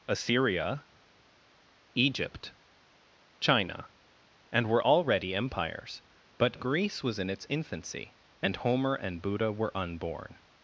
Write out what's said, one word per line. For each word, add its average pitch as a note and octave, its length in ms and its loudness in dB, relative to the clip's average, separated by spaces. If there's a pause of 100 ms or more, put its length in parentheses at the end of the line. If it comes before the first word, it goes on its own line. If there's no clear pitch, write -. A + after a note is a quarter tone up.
Assyria, A2 760 0 (1080)
Egypt, - 600 0 (880)
China, A2 480 2 (640)
and A#2 160 4
were A2 180 4
already A2+ 500 4
empires; F#2+ 680 -4 (360)
but B2 220 2
Greece D#3+ 440 -2
was A2+ 140 -2
in F#2 120 -2
its G2 200 -6
infancy, - 640 -6 (280)
and G2 140 0
Homer C3 380 2
and F2+ 260 -4
Buddha G#2 320 0
were G#2 240 -4
unborn. E2+ 600 -6 (260)